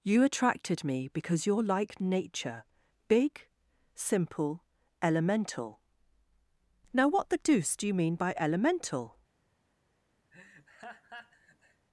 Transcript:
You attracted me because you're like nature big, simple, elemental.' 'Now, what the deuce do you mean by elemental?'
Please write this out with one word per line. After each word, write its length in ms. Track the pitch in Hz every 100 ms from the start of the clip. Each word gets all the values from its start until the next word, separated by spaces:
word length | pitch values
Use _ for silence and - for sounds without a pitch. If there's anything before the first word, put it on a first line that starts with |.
You 200 | 190 220
attracted 600 | 269 - 247 - - 170
me 260 | 147 131 131
because 360 | 165 - 170
you're 160 | 202 202
like 400 | 214 190 214 -
nature 640 | 185 185 - - 135 113 - _ _ _ _
big, 420 | 220 294 - - _ _ _ _
simple, 680 | - - 202 170 - 147 160 _ _ _ _
elemental.' 800 | 170 160 170 214 202 - 113 - _ _ _ _ _ _ _ _ _ _ _
'Now, 160 | 247 277
what 180 | 381 -
the 80 | 349
deuce 320 | - 254 151 -
do 100 | 208
you 80 |
mean 220 | 190 165 170
by 180 | 180 -
elemental?' 800 | 156 170 269 359 - 135 113 _ _ _ _ _ _ _ _ _ _ _ _ 165 185 160 147 - 220 - _ 233 233 _ _ _ _ _ _